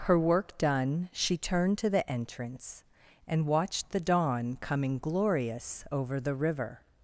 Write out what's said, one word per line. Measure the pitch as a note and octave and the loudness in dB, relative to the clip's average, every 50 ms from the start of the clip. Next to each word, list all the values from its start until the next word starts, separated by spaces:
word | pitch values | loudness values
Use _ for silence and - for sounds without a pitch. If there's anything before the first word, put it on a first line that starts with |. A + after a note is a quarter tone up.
| - | 4
Her | - F3+ | 4 4
work | E3+ D#3+ E3 E3+ F#3 G#3 - - | 4 6 4 4 4 2 -2 -4
done, | - E3 D3 C#3 C3+ C3 C3+ D3 E3+ F3+ F3+ | 0 2 2 2 2 0 0 0 -2 -4 -6
she | - - - - F3+ | -6 -4 -2 0 0
turned | E3 - - F#3+ F3 F3+ F#3 G3+ | -2 0 0 0 2 2 2 2
to | - - G#3+ | 2 0 2
the | F#3+ F#3+ - - | 2 2 0 0
entrance | C3 A#2+ A#2 - - - B2 A#2+ C3 B2+ - - - - _ _ _ _ - - - _ - | -4 -4 -4 -6 -8 -10 -8 -8 -10 -12 -14 -16 -18 -18 _ _ _ _ -20 -20 -20 _ -6
and | - D#3+ D#3+ D#3 | -2 0 0 2
watched | D3 D3+ D#3 F3+ - - - - - | 4 2 2 2 0 -4 -6 -6 -2
the | - G3 | -4 -2
dawn | D#3+ - F3 F3 E3+ C#3+ B2 A#2+ A#2+ A#2+ B2+ | 2 4 4 4 4 2 0 0 -2 -4 -4
coming | - - - D3 C#3 C#3 C3 C3+ | -6 -4 -2 0 0 0 0 -2
glorious | B2+ - D#3 E3 F#3 G#3 G#3+ F#3 C#3+ B2 A2+ A2+ A#2+ - - - - - - | -2 -2 -2 0 0 2 2 2 2 0 -2 -4 -6 -8 -12 -14 -14 -8 -4
over | C#3 C#3 C3 B2 C3+ C#3 | -4 -2 -2 -2 -4 -2
the | B2 C#3+ C#3 | -2 -2 -2
river. | C3 D3+ D#3+ D#3+ C#3 A#2 G#2+ A#2 - _ _ _ _ | 0 0 0 0 -2 -4 -6 -6 -16 _ _ _ _